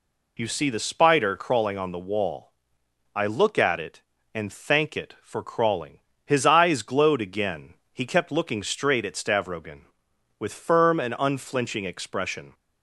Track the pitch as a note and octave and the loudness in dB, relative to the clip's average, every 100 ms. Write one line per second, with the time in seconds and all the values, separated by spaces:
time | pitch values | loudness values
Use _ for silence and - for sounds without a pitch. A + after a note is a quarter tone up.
0 | _ _ _ - A2+ - D3 G#2+ - - | _ _ _ -10 -8 -2 -2 -2 -6 4
1 | E3 D#3+ G#2 F#2+ - B2 G#2+ G2 F#2 F2 | 6 6 2 -2 0 0 0 -2 -6 -8
2 | F#2 G#2 F#2 C#2 _ _ _ _ _ _ | -4 -2 -2 -4 _ _ _ _ _ _
3 | _ G#2 G#2 A2+ G#3 - G2+ E2+ D#2 _ | _ -4 -4 0 0 2 0 0 -8 _
4 | _ _ _ A2 G#2 - - D3 D3+ - | _ _ _ -8 -8 -10 0 0 0 -6
5 | D#2+ - _ - - - A2 F#2+ D2 - | -10 -20 _ -10 -8 -2 0 0 -8 -18
6 | _ _ - C#3+ C#3+ E3 F3 C3+ G#2+ C3 | _ _ 0 2 6 6 6 2 -2 2
7 | D3+ C#3 G2 G2+ G2+ D#2 C#2 - _ - | 4 2 -2 -4 -4 -4 -12 -20 _ -10
8 | B2 F3 E3+ D3 E3 A2 F#2 - C#3 B2+ | 0 0 0 -4 -2 -6 -6 -4 0 0
9 | G2+ - - G2+ F#2 E2+ D#2+ D2 _ _ | -2 -6 0 0 0 -10 -12 -20 _ _
10 | _ _ _ _ G#3+ - - E3 E3 E3 | _ _ _ _ -8 -8 0 4 4 2
11 | A#2+ A#2 C#3 C3+ - C3 A#2+ A2+ F#2+ F2 | -2 -2 -2 -2 -4 -4 -2 -4 -6 -8
12 | - G2+ F#2 - C#2 _ _ _ | -8 -6 -6 -8 -14 _ _ _